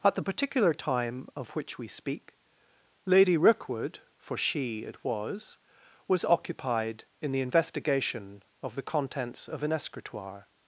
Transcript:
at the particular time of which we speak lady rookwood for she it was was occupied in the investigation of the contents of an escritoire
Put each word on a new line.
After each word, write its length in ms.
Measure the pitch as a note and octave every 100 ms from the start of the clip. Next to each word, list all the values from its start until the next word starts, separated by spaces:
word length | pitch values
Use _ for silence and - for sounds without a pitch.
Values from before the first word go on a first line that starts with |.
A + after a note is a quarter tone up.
at 120 | G3+
the 80 | F#3+
particular 500 | E3+ F#3+ C#4 C4 F#3+
time 540 | D#3 - B2 A#2+ B2 D3+
of 140 | - B2
which 260 | D#3+ C#3+ -
we 100 | A2+
speak 460 | - - D3 - _ _ _ _ _ _ _
lady 320 | - F#3 F#3+ E3
rookwood 600 | E3+ - - A2+ C#3 - _ _
for 160 | - A#2+
she 480 | - D3+ B2+ A2
it 120 | A#2 -
was 540 | C#3 G#2+ A2 G3+ - - _ _ - _ -
was 180 | F#3
occupied 800 | - E3+ - D#3 C3+ A#2 A2 A2 - _
in 100 | D3
the 100 | C3+
investigation 1000 | B2+ E3 - D#3+ - C#3 - A#2 G2 G2+ _ _
of 120 | C3
the 80 | A#2+
contents 640 | - D#3 C3+ C#3+ A#2+ - -
of 140 | C#3+
an 100 | D3+
escritoire 760 | D#3 - B2 - A2 G2 G2+ - _